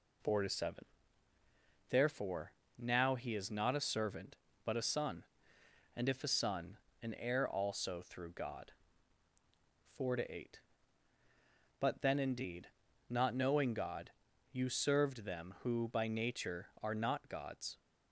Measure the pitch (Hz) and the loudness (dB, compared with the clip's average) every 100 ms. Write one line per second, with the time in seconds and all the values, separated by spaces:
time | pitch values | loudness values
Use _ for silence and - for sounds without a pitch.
0 | _ _ - 104 98 - 85 87 - _ | _ _ 0 2 2 -2 -4 -6 -18 _
1 | _ _ _ _ _ _ _ _ _ 127 | _ _ _ _ _ _ _ _ _ 4
2 | 147 - 98 87 78 _ _ - 120 123 | 4 0 -4 -2 -6 _ _ -6 0 4
3 | 131 131 120 107 92 104 113 143 - 113 | 4 2 -2 -2 -2 0 2 2 0 0
4 | 107 90 92 - _ _ - 113 - 151 | 0 -2 -12 -18 _ _ -2 0 0 0
5 | 147 90 - _ - - - - _ - | -2 -4 -12 _ -20 -20 -20 -20 _ 0
6 | 127 131 139 - 110 92 85 104 _ _ | 0 0 0 0 2 0 -4 -12 _ _
7 | 117 - 120 127 135 95 101 - - 90 | -6 -4 0 0 2 2 0 -2 -4 -4
8 | - - 85 85 73 71 - - - _ | -6 -8 -8 -4 -6 -6 -12 -18 -20 _
9 | _ _ _ _ _ _ _ _ _ - | _ _ _ _ _ _ _ _ _ -4
10 | 127 123 - 87 - - _ _ _ _ | 0 0 -2 -6 -10 -18 _ _ _ _
11 | _ _ _ _ _ _ _ _ 139 - | _ _ _ _ _ _ _ _ 2 4
12 | 135 143 135 120 98 87 - _ _ _ | 2 4 2 0 -4 -6 -12 _ _ _
13 | _ 120 127 123 131 147 135 107 87 85 | _ 2 2 4 4 4 2 0 -2 -4
14 | 87 - _ _ _ 127 127 - - 143 | -8 -18 _ _ _ -2 0 2 4 6
15 | 143 123 101 87 85 95 123 120 117 117 | 4 0 -4 -4 -6 -4 0 2 2 0
16 | 113 110 117 - 95 87 - - 107 110 | 2 2 0 0 -4 -4 -8 -6 -2 0
17 | 113 143 - 82 73 80 - - _ _ | 0 0 -4 -6 -6 -8 -10 -10 _ _
18 | _ | _